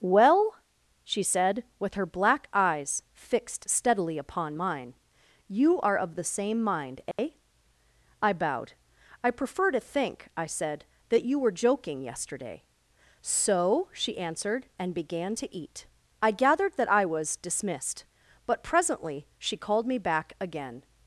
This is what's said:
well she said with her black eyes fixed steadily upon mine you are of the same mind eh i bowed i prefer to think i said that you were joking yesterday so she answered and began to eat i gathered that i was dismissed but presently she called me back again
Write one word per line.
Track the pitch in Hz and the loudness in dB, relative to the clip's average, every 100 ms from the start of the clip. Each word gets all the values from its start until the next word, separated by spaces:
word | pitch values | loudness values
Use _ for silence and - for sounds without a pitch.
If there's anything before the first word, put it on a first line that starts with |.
well | 185 196 247 370 427 - _ _ _ _ | 6 8 8 8 2 -4 _ _ _ _
she | - 220 | -8 -2
said | 180 180 185 208 - _ | 0 2 2 0 -8 _
with | 196 | -6
her | - 180 | -4 -6
black | 175 202 277 - | 0 2 2 0
eyes | 202 190 151 139 - _ | 0 2 0 -4 -8 _
fixed | - - 240 - - - | -20 -2 -2 -2 -12 -2
steadily | - 247 208 165 156 | 0 2 0 0 -4
upon | 139 - 156 | -6 -6 -6
mine | 151 185 147 123 - _ _ _ _ _ | -4 -4 -4 -8 -18 _ _ _ _ _
you | 196 302 349 | 2 4 4
are | 208 196 | 2 0
of | 180 | -2
the | 160 | -4
same | 165 - 202 226 | -6 -4 -2 -2
mind | 214 170 135 135 | 0 -2 -6 -10
eh | - - 285 _ _ _ _ _ _ _ _ _ | -10 -6 -6 _ _ _ _ _ _ _ _ _
i | 214 | 0
bowed | 175 165 127 - - _ _ - - | 0 -2 -2 -6 -16 _ _ -20 -2
i | 247 | -2
prefer | 240 277 - 381 | -2 -6 0 0
to | 262 | 0
think | - 285 226 - - - | -2 -2 -2 -4 -12 -8
i | |
said | 165 - 156 147 - _ _ | -6 -4 -4 -6 -12 _ _
that | 226 | 0
you | 240 285 | 2 0
were | 247 | 0
joking | 175 233 254 - 139 | 2 2 2 -2 -8
yesterday | 131 120 - 131 123 82 _ _ _ _ _ _ | -8 -10 -12 -10 -12 -14 _ _ _ _ _ _
so | - - - 185 180 262 392 | -4 -2 2 4 4 2 0
she | - - 214 | -6 -8 -6
answered | 170 160 202 247 - - | -8 -6 -4 -4 -6 -8
and | 180 | -4
began | 175 151 170 180 | -4 -4 -6 -4
to | 226 - | -6 -8
eat | 170 147 - - _ _ _ | -10 -12 -16 -20 _ _ _
i | 220 | 0
gathered | 214 262 330 392 | 4 4 4 2
that | - 240 | 0 4
i | 208 | 4
was | 190 160 156 - | 4 -2 -4 -6
dismissed | 175 - 202 147 - - - _ _ _ - | -6 -4 -4 -4 -8 -10 -16 _ _ _ -2
but | 226 | -2
presently | - 339 349 269 165 143 - _ | 2 2 2 -4 -6 -8 -12 _
she | - - | -6 -6
called | - 214 233 | 0 0 2
me | 254 | -2
back | 180 160 - - | 0 0 -2 -10
again | 190 160 131 120 _ _ | -8 -6 -8 -12 _ _